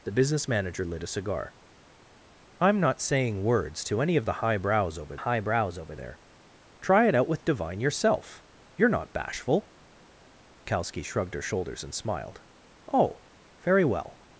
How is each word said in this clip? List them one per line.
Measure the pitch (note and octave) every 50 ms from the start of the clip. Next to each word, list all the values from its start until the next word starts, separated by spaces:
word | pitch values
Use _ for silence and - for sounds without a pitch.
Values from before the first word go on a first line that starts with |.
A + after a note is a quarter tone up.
| _
The | G#2
business | G2 B2 C3 C#3+ D#3 D3 -
manager | - A#2+ G#2 F#2+ F#2 F2 - F#2
lit | E2+ E2+ D#2+ E2+
a |
cigar. | - - G#2 F#2 G#2 F#2 C#2 G1+ - - - - - - - - - - - - - - - - - - - - - - -
"I'm | F3 G3 G#3 G#3
not | F3 C3 - -
saying | - - D3 C3+ C3 A#2 G#2 F#2+ F#2+
words | A2+ A#2+ G#2+ E2 D2 D2 - -
to | - G#2+ G#2+
any | C#3 F3 F3
of | D3 A2+
the | G#2+ F2
high | - - A2+ A2
brows | G2 F2+ G2 G#2+ G#2+ G2 E2+ D#2
over | E2+ D2+ D2 -
high | - - A#2+ B2 A2+
brows | G2 G#2+ A2 A#2 A2 F#2 E2
over | F2+ D#2+ D#2 D#2
there. | C2 C2 A#1+ - - - - - - - - - - - - - -
Try | - - F#3 G#3 A#3+
it | A3 D#3+
out | A#2+ B2+
with | - D#3+ - -
Devine | - D3 G#2+ E2+ D#2+ F#2 G2
yourself. | A#2+ C#3+ - - - A3 - - - - - - - - - - - - -
You're | - G#3 B3
not | F3 D#2+ D#2 - -
bashful." | D#2 B1+ - - - - B2 C#3 G3+ - - - - - - - - - - - - - - - - - - - -
Kalski | - - A2 F2+ E2+ - - F2+ D#2+
shrugged | - - A2+ F#2+ F2+ -
her | C#2+
shoulders | C#2+ - G#2+ F#2+ F2 C#2 B1 -
and | - C#2 -
smiled. | - - A#2 F#2+ D2 - - - - - - - - - - - - - -
"Oh, | - C4 E3+ - - - - - - - - - - -
very | - E3+ F#3 G3 F3+
well." | C3+ G2 D#2+ - - - - - - -